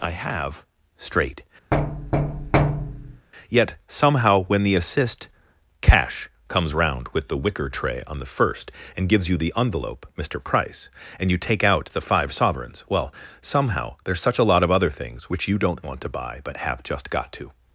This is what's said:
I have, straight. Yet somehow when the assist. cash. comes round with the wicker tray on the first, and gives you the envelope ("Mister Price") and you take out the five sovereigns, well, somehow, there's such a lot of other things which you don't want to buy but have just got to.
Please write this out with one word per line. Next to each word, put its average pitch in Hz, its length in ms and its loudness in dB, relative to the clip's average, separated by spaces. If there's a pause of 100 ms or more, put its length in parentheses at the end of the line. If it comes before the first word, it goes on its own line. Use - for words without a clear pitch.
I 85 80 -4
have, 85 560 -6 (320)
straight. - 460 -2 (2000)
Yet 117 260 4 (120)
somehow 113 580 4
when 101 180 2
the 98 120 4
assist. - 520 0 (540)
cash. - 480 4 (180)
comes 82 280 0
round 69 320 0
with - 200 -4
the 73 100 -4
wicker 71 320 -2
tray 62 360 -4
on 71 140 -8
the 67 60 -10
first, - 460 -2 (240)
and 90 140 -2
gives 98 180 4
you 90 80 2
the - 220 -2
envelope 78 480 -4 (100)
("Mister - 240 -8
Price") - 500 -4 (300)
and 92 120 0
you 90 60 2
take 104 260 0
out 95 240 2
the - 180 -6
five 80 280 0
sovereigns, 69 540 -2
well, 76 240 -2 (300)
somehow, 98 600 0
there's 92 180 -2
such 123 160 2
a 113 120 4
lot 90 120 6
of 87 100 2
other 92 200 4
things 60 360 -12
which - 200 -4
you 101 100 0
don't 92 260 -2
want 67 180 -10
to - 80 -8
buy 64 340 -8
but 71 140 -10
have 64 260 -6
just - 260 -8
got - 240 -4
to. - 220 -14 (180)